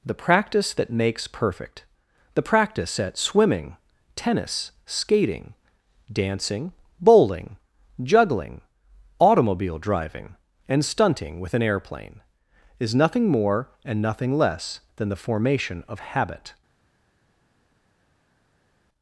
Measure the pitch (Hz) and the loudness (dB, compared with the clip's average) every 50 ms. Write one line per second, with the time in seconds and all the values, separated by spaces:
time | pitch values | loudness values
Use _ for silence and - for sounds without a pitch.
0 | _ 131 - - - - 170 190 202 - - 208 190 - - - 131 - 117 117 | _ -8 -10 -6 2 2 2 2 2 0 -2 -2 0 0 -2 -4 -4 -2 0 2
1 | 113 117 113 - - - - - 117 101 - - - - _ - - _ _ _ | 2 2 0 -2 -10 -12 -4 -2 -2 -2 -2 -4 -14 -16 _ -20 -20 _ _ _
2 | _ _ _ _ _ _ _ 147 143 - 220 220 214 202 - - 85 - - - | _ _ _ _ _ _ _ -4 0 4 4 4 4 2 -2 -6 -6 -4 -4 -4
3 | 101 92 - - - - - 202 220 196 113 85 73 - - _ _ _ _ _ | -4 -4 -4 -6 -6 0 2 4 4 4 2 0 -2 -10 -16 _ _ _ _ _
4 | _ _ _ - - 240 226 131 - - - - - - _ _ _ - - - | _ _ _ -6 -2 -2 -2 -2 -2 -4 -8 -10 -10 -12 _ _ _ -10 -8 -8
5 | - - 208 208 185 113 82 53 50 - - _ _ _ _ _ _ _ _ _ | 0 2 2 2 2 0 -2 -6 -10 -18 -20 _ _ _ _ _ _ _ _ _
6 | _ - 107 113 95 95 98 95 - - 101 104 143 185 - - - _ _ _ | _ -8 -4 -2 -2 -2 -4 -6 -6 -6 -6 -6 -6 -10 -12 -16 -20 _ _ _
7 | 180 220 233 208 143 98 92 85 92 - 107 - _ _ _ _ _ _ _ - | 6 8 8 8 8 4 0 -8 -10 -14 -18 -20 _ _ _ _ _ _ _ -10
8 | 127 131 190 226 233 185 131 95 71 55 64 76 _ _ _ _ _ _ - - | -2 2 4 4 4 4 0 -4 -4 -8 -14 -18 _ _ _ _ _ _ -20 -20
9 | - _ _ _ 170 180 233 185 127 104 95 90 98 90 80 78 - 101 101 85 | -20 _ _ _ 4 6 6 6 4 2 0 0 -2 -4 -6 -6 -2 -2 -2 0
10 | 80 80 - 58 50 - 92 _ _ _ _ _ _ - 131 147 147 - - - | -2 -6 -10 -14 -16 -16 -20 _ _ _ _ _ _ -2 0 0 0 -2 2 2
11 | 220 196 143 - 85 73 82 85 92 90 - 120 117 110 101 95 - - 76 64 | 2 2 2 -2 -6 -10 -8 -10 -6 -2 -2 0 0 0 0 -2 -4 -8 -14 -14
12 | 52 50 - - _ _ _ _ _ _ _ _ _ _ _ _ 127 107 110 131 | -14 -16 -20 -20 _ _ _ _ _ _ _ _ _ _ _ _ -4 0 2 4
13 | 151 165 - 247 233 208 147 113 104 101 101 110 135 - _ _ _ 139 110 107 | 2 4 2 0 2 2 2 2 2 2 0 0 -2 -6 _ _ _ -6 -4 -2
14 | 104 110 107 - 127 123 135 151 147 98 80 - - - - - _ _ _ - | -2 -2 -2 -2 -4 -2 0 2 2 0 0 -4 -10 -12 -14 -14 _ _ _ -6
15 | 110 101 98 - - - 113 107 113 131 143 127 - - 92 85 - - 113 - | -4 -4 -4 -6 -4 -4 -2 0 0 0 0 0 -4 -6 -8 -12 -12 -12 -14 -14
16 | - - - 135 117 87 82 - _ - - _ _ _ _ _ _ _ _ _ | -14 -6 -4 -4 -4 -4 -6 -16 _ -20 -20 _ _ _ _ _ _ _ _ _
17 | _ _ _ _ _ _ _ _ _ _ _ _ _ _ _ _ _ _ _ _ | _ _ _ _ _ _ _ _ _ _ _ _ _ _ _ _ _ _ _ _
18 | _ _ _ _ _ _ _ _ _ _ _ _ _ _ _ _ _ _ _ _ | _ _ _ _ _ _ _ _ _ _ _ _ _ _ _ _ _ _ _ _